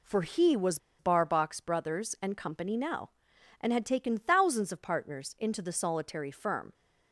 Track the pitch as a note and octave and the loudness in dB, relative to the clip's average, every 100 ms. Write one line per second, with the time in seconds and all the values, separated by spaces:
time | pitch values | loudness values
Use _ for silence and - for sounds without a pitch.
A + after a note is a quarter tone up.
0 | - G3+ E3 - F4 B3 F#3 D#3 _ _ | 0 -2 0 4 6 6 2 -2 _ _
1 | F#3 F3 E3 D#3+ D#3 - - E3 D#3+ E3 | 4 4 4 2 0 -4 -4 -4 -2 -4
2 | A3+ - G3 G3+ E3 D#3+ F3 A3+ D4 - | -6 -6 -6 -4 -8 -6 -4 -2 -4 -6
3 | - _ _ _ - _ A#3 A#3+ G#3+ B3+ | -10 _ _ _ -20 _ -2 -2 0 -2
4 | B3+ A3 - F#4 F#4+ A#3+ G3 F3 - D#3+ | 0 -4 4 4 4 2 -4 -6 -4 -4
5 | - C#3 C#3 - A3 G#3 F3 E3+ F3+ D#3+ | -2 -10 -10 -6 -4 -4 -6 -4 -2 -2
6 | D#3 D#3+ C#3+ - G#3+ D3 - _ _ _ | -4 -8 -8 -6 -4 -4 -8 _ _ _
7 | _ | _